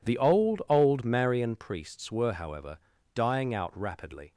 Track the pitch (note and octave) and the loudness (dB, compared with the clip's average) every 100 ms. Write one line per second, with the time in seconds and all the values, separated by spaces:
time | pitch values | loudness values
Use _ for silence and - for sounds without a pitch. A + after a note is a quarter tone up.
0 | - A#2+ C3+ F#3+ A3 G#3+ - D3 C#3+ C#3 | -2 2 4 4 2 -2 2 6 6 4
1 | A#2 B2 B2+ B2 A#2 A2+ - F2+ D#2 - | 0 2 2 2 -2 -4 -8 -8 -8 -14
2 | - A2+ A#2 F2+ E2 D2+ D2 D2+ _ _ | -8 -2 -2 -2 -8 -10 -12 -16 _ _
3 | _ - A#2 C3 C3 G#2+ F2 F#2+ G2+ F#2 | _ -2 0 0 -2 -4 -6 -6 -8 -8
4 | - D2 D2 | -14 -16 -16